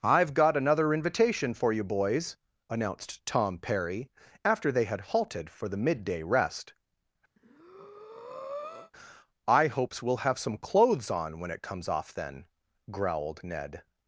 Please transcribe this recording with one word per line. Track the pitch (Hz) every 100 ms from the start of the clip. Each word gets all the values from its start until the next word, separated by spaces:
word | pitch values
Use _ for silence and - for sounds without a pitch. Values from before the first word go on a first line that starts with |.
"I've | 110 151 170
got | 135 156 147
another | 135 151 156
invitation | 156 160 - 233 - 131
for | 110 120
you | 110
boys," | 98 101 98 135 170 - _ _ _
announced | 113 107 - - - -
Tom | 127 101 87
Parry | - 101 87 98 135 _ - _
after | 202 220 156
they | 123
had | 104 101
halted | 98 226 220 - 78
for | - 104
the | 95
midday | 135 139 95 85
rest. | 80 123 85 - - _ _ _ _ _ _ _ 226 285 339 381 403 415 427 453 480 539 539 571 605 659 659 - - - _ _ -
"I | 127 156
hopes | - 127 -
we'll | 120 123
have | 131 127
some | 127 104
clothes | - 190 247 175 110
on | 90 80 80
when | 87
it | -
comes | - 95 82
off, | 80 -
then," | - 73 67 82 _ _ _ -
growled | 98 95 80 76 80
Ned. | 90 80 73 82 _ _